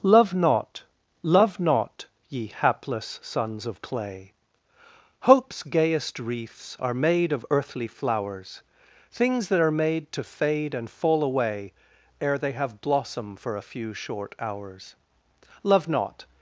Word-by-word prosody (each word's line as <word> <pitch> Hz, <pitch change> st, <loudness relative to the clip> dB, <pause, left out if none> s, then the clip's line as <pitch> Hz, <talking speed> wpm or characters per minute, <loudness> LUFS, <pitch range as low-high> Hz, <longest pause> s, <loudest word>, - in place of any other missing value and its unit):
Love 210 Hz, 0 st, +8 dB
not, 175 Hz, -4 st, +2 dB, 0.4 s
love 185 Hz, +4 st, +5 dB
not, 170 Hz, -3 st, +1 dB, 0.2 s
ye 115 Hz, -5 st, -7 dB
hapless -, -, 0 dB
sons 110 Hz, 0 st, -4 dB
of 110 Hz, -6 st, -8 dB
clay! 100 Hz, -5 st, -7 dB, 0.9 s
Hope's 260 Hz, 0 st, +7 dB
gayest 160 Hz, -2 st, +1 dB
wreaths 120 Hz, -2 st, -8 dB
are 125 Hz, -1 st, -1 dB
made 170 Hz, +4 st, +2 dB
of 130 Hz, -, -3 dB
earthly 140 Hz, -4 st, 0 dB
flowers, 100 Hz, -4 st, -4 dB, 0.5 s
Things 245 Hz, -3 st, +1 dB
that 190 Hz, -3 st, +4 dB
are 160 Hz, -1 st, +5 dB
made 155 Hz, 0 st, 0 dB
to -, -, -4 dB
fade 150 Hz, 0 st, -1 dB
and 115 Hz, -3 st, -5 dB
fall 160 Hz, -2 st, +2 dB
away 115 Hz, -8 st, -1 dB, 0.5 s
Ere 140 Hz, -1 st, +1 dB
they 140 Hz, -2 st, -3 dB
have 130 Hz, -7 st, -4 dB
blossom 120 Hz, -7 st, -2 dB
for 100 Hz, +2 st, -6 dB
a 100 Hz, -, -6 dB
few 115 Hz, -1 st, -8 dB
short 100 Hz, 0 st, -8 dB
hours. 100 Hz, -4 st, -9 dB, 0.7 s
Love 195 Hz, -5 st, +5 dB
not! 160 Hz, -, -2 dB
140 Hz, 135 wpm, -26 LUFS, 110-160 Hz, 0.9 s, Love